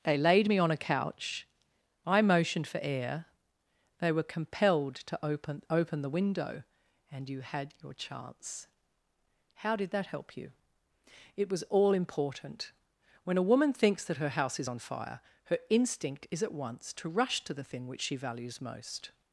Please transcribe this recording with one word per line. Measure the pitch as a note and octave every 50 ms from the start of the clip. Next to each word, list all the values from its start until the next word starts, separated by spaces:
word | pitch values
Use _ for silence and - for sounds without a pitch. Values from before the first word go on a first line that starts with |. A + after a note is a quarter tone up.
| _
They | D#3+ D3
laid | C#3 D3 E3 F3+ G3+ A3
me | G#3 G#3 F#3+
on | F3 D#3+
a | D#3+
couch, | D3+ - - D3+ C3 C#3 - - - - - - - - _ _ _ _ _ _ _ _ _ _ _ _
I | E3+ F#3 G#3
motioned | A3 G3+ F3+ E3+ E3 - - E3+ D3 -
for | - -
air, | - C#3+ C#3 C3 B2 B2 C#3 D#3+ E3 _ _ _ _ _ _ _ _ _ _ _ _ _ _ _
they | F3 E3+
were | D#3 D#3+
compelled | D#3 - - E3+ D#3 _ - - G#3 G3+ F3 D3+ C#3+ C3+ C3
to | - - - - - -
open | D3+ D3+ D3 - - C#3+ C#3+ - _
open | E3 E3 E3+ - - D3 C#3
the | C#3
window, | C#3 F3 G3 G3+ F#3+ F3+ D3 B2+ A#2+ - B2 _ _ _ _ _ _ _ _ _
and | D3 C3+ C3+
you | C3 C#3 C3
had | B2+ - - D3 C#3 D3+ - _
your | - C#3 B2+
chance." | - - - - B2+ B2 B2+ - _ - - - - - _ _ _ _ _ _ _ _ _ _ _ _ _ _ _ _ _ _
"How | - - G#3+ A3+
did | G3+ G3+ F3
that | - G3+ F#3+
help | - - C#3+ - - -
you?" | B2+ - - _ _ _ _ _ _ _ _ _ _ _ _ - - - - _
"It | - G3+ F#3+
was | G3 E3 -
all | _ - G3 G3+ G3+ G3
important. | F#3 F3+ - - - C#3+ C#3+ C3+ - - C#3+ - - - - _ _ _ _ _ _ _ _ _ _ _
When | F3+ F3+ F#3
a | F#3 F#3+
woman | A#3+ C4+ D#4 C#4+ B3
thinks | - - G#3 G3+ - -
that | - E3 B2+
her | D#3 C#3+
house | - E3 C#3 B2+ - -
is | C3
on | B2+ B2 A#2+
fire, | - - B2+ B2 A2 A#2 A#2+ - _ _ _ _ _
her | - E3+ E3+ - _
instinct | A3 A#3 B3+ A#3 - - - C#3 C#3 C#3+ - -
is | F#3 D#3+
at | G#3+ A3
once | - D3 C#3 A#2 A#2+ - - - -
to | - - E3
rush | E3 G#3 C4 B3+ - - -
to | - D3
the | C3+ C3
thing | - - B2 B2
which | B2+ B2+ -
she | - - C#3+
values | B2+ C3+ B2+ A#2 A#2+ A#2+ A#2+ A#2 -
most. | C3+ A#2 A2+ - A#2+ - - - - - _ _ _ _